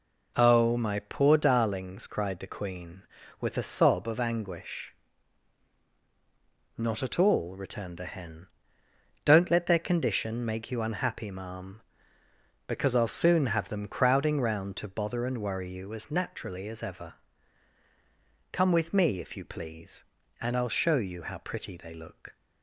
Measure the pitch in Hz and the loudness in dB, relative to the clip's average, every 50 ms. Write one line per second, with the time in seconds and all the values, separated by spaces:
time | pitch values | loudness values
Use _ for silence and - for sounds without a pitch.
0 | _ _ _ _ _ _ _ - 120 120 120 117 117 117 120 120 117 107 101 104 | _ _ _ _ _ _ _ 6 8 8 8 8 6 4 2 0 0 0 -2 -2
1 | - _ - - 139 143 156 156 151 143 127 123 113 107 98 95 92 92 92 - | -4 _ 0 2 6 6 6 6 6 4 6 6 4 4 2 -2 -4 -6 -8 -10
2 | - - - - 104 98 95 90 - - - - 104 98 92 90 87 85 85 95 | -10 -6 -2 -2 -2 -2 -2 -4 -6 -10 -6 -6 -4 -4 -4 -6 -10 -12 -14 -16
3 | - _ - - - - - _ - 110 - 127 113 - - - 175 143 107 87 | -18 _ -20 -20 -20 -20 -10 _ -4 -2 -2 -2 -2 -2 2 6 6 6 6 4
4 | - 113 113 117 120 117 117 113 104 95 87 85 - - - - - - _ _ | 0 -4 -2 -2 -2 -2 -2 -4 -4 -6 -8 -10 -10 -12 -12 -12 -14 -16 _ _
5 | _ _ _ _ _ _ _ _ _ _ _ _ _ _ _ _ _ _ _ _ | _ _ _ _ _ _ _ _ _ _ _ _ _ _ _ _ _ _ _ _
6 | _ _ _ _ _ _ _ _ _ _ _ _ _ _ _ - 113 117 107 - | _ _ _ _ _ _ _ _ _ _ _ _ _ _ _ -2 -2 -2 0 0
7 | 135 120 - - 185 208 180 101 82 87 95 95 98 - - 107 98 90 87 85 | -2 -2 2 4 4 4 4 2 0 -4 -8 -8 -10 -8 -6 -6 -6 -6 -6 -8
8 | 92 - - 95 90 82 80 80 90 _ _ _ _ _ _ _ _ _ _ _ | -8 -8 -8 -10 -10 -10 -12 -14 -16 _ _ _ _ _ _ _ _ _ _ _
9 | _ _ _ _ _ - 151 165 180 - 170 170 175 - 170 165 - - 175 170 | _ _ _ _ _ 8 8 8 8 6 2 2 4 2 0 0 2 0 0 2
10 | 139 117 - - - 113 113 120 123 113 110 113 113 - 127 117 110 113 107 98 | 2 0 -2 -2 -2 -2 -4 -2 -2 -2 -2 -4 -4 -4 -4 -2 -2 -2 -2 -2
11 | 135 120 - - 113 101 95 95 95 90 92 92 92 95 101 110 _ _ _ _ | -2 -2 -2 -4 -8 -8 -8 -8 -8 -8 -8 -8 -10 -12 -14 -16 _ _ _ _
12 | _ _ _ _ _ _ _ _ _ _ _ _ _ - 117 - - 131 120 123 | _ _ _ _ _ _ _ _ _ _ _ _ _ -6 -4 0 0 2 4 2
13 | 117 113 - - - 170 175 165 143 117 95 110 98 - 110 104 104 101 - - | 2 2 0 2 4 4 4 4 2 2 0 -2 -2 -2 -6 -6 -6 -8 0 2
14 | 131 127 131 139 139 151 151 143 127 113 107 101 98 101 98 - - 98 - - | 4 4 4 4 2 0 0 0 0 0 0 -2 -2 -4 -6 -6 -8 -6 -4 -4
15 | 104 107 123 120 120 127 131 117 104 101 95 95 92 92 92 92 95 101 110 107 | -4 -2 -2 -2 -2 -2 -2 -2 -2 -2 -2 -2 -4 -6 -6 -8 -8 -8 -8 -8
16 | - - 147 175 180 - _ - - 107 90 92 98 107 113 - 117 101 87 - | -6 -2 -2 -2 -2 -4 _ -10 -8 -6 -6 -6 -6 -6 -6 -4 -6 -6 -6 -8
17 | 87 82 - _ _ _ _ _ _ _ _ _ _ _ _ _ _ _ _ _ | -12 -12 -14 _ _ _ _ _ _ _ _ _ _ _ _ _ _ _ _ _
18 | _ _ _ _ _ _ _ _ _ _ - - 185 185 175 170 160 - - 196 | _ _ _ _ _ _ _ _ _ _ 0 0 2 4 4 2 2 2 2 2
19 | 185 135 98 90 82 - - 98 85 _ - 98 85 80 80 80 82 - - - | 4 4 2 -2 -6 -8 -10 -12 -12 _ -8 -8 -8 -8 -10 -12 -14 -16 -16 -18
20 | - _ _ _ _ _ _ _ - 120 120 123 123 117 - - - 175 160 131 | -18 _ _ _ _ _ _ _ -4 -2 0 0 0 -2 -2 0 2 2 2 2
21 | 101 92 90 87 82 - 113 95 _ - - 110 - - 90 82 - 82 82 82 | 0 -2 -6 -8 -8 -8 -8 -8 _ -6 -6 -6 -6 -8 -10 -10 -10 -12 -10 -10
22 | 80 80 - _ _ - - _ _ _ _ _ | -10 -12 -14 _ _ -20 -20 _ _ _ _ _